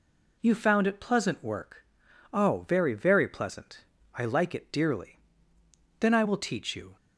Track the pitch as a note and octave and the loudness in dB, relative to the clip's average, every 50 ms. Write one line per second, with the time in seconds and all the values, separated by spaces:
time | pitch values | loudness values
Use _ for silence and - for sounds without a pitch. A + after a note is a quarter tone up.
0 | _ _ _ _ _ _ _ _ - A#3 A3 - - A3 G#3 G#3 G3 G3 G3+ - | _ _ _ _ _ _ _ _ 0 0 0 2 2 2 2 2 2 0 -2 -4
1 | - - B3 A#3 - F#3+ C#3+ - - A2+ G#2 F#2+ - _ - - _ _ _ _ | -4 0 0 0 0 0 -4 -4 -6 -6 -6 -6 -8 _ -20 -20 _ _ _ _
2 | _ _ - - - _ - G3+ G#3 F#3 A#2+ F2+ F2+ - F3 F#3 F3 C#3 A2+ G#2+ | _ _ -20 -20 -20 _ -2 2 2 2 2 0 -2 0 0 2 2 0 -2 0
3 | - E3+ G3+ F#3+ C3+ - - - A2 F#2+ - - - _ - - _ _ _ _ | 2 4 4 4 2 0 -2 -6 -6 -6 -6 -12 -16 _ -20 -20 _ _ _ _
4 | _ _ _ - A#2+ A2+ A2+ D3+ F3+ F3 - - - _ - C#3+ D#3+ D#3+ B2+ F#2 | _ _ _ -6 -4 0 2 0 0 0 -4 -12 -10 _ -2 0 0 0 0 -4
5 | E2 - - _ _ _ _ _ _ _ _ _ _ _ _ _ _ _ _ _ | -8 -14 -20 _ _ _ _ _ _ _ _ _ _ _ _ _ _ _ _ _
6 | - A3+ A#3 A3+ A3 G#3 G3+ G3+ - - C#3 G#2 - - - F#2 F2+ F#2 F#2+ _ | 2 4 4 4 4 2 0 -2 -4 -6 -8 -6 -6 -8 -10 -10 -14 -16 -20 _
7 | _ _ _ | _ _ _